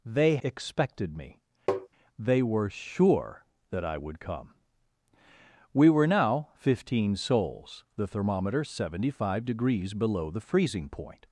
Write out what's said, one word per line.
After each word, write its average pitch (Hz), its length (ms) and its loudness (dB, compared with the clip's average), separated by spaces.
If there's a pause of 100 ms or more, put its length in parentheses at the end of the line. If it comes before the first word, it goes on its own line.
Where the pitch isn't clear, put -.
They 147 360 2
expected 113 720 -4
me! 71 260 -14 (760)
They 127 220 2
were 110 280 0
sure 101 760 0 (260)
that 87 140 -4
I 80 120 -4
would 78 220 -10
come! - 360 -10 (1160)
"We 147 160 8
were 151 180 6
now 151 480 2
fifteen 110 640 0
souls; 87 680 -2 (120)
the 104 100 -2
thermometer 101 580 -2
seventy 98 460 -4
five 107 340 -4
degrees 113 480 -2
below 98 380 -2
the 104 100 -6
freezing 107 480 -2
point. - 320 -14 (100)